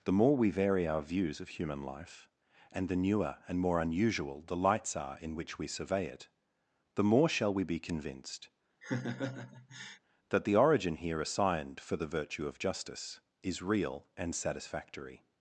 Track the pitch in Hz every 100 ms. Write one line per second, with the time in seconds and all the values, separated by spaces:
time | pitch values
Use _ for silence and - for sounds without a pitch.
0 | - 95 123 143 110 87 98 95 82 78
1 | 73 90 82 73 92 - 82 71 69 69
2 | 87 - - _ _ _ - - 92 90
3 | 95 104 78 - - 90 90 85 82 82
4 | 113 98 71 71 80 87 95 110 - -
5 | 69 69 82 80 82 - 78 - 76 95
6 | 80 62 - _ _ _ _ _ _ -
7 | 104 113 160 - 107 98 85 82 - 82
8 | 73 65 64 - - _ _ _ - 123
9 | 120 123 135 127 123 - - - - -
10 | _ _ _ 101 - 101 147 143 92 78
11 | 85 80 76 - 98 82 69 67 - 87
12 | 80 78 76 - 73 - 95 - - -
13 | - - _ _ 98 82 90 107 76 69
14 | _ - 87 80 85 71 - 80 - -
15 | 65 64 _ _